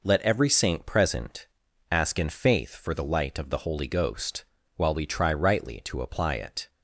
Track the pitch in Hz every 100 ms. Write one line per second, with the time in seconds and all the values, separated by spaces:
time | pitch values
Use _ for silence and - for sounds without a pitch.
0 | 98 98 110 113 139 - 98 82 - 107
1 | 92 60 - - - _ _ _ _ 85
2 | 78 - 78 - 131 101 53 - - 80
3 | 71 80 69 78 69 69 85 76 69 90
4 | 71 53 - - _ _ _ - 82 78
5 | 76 - 85 76 92 104 62 55 - 65
6 | 62 - 82 64 50 - - _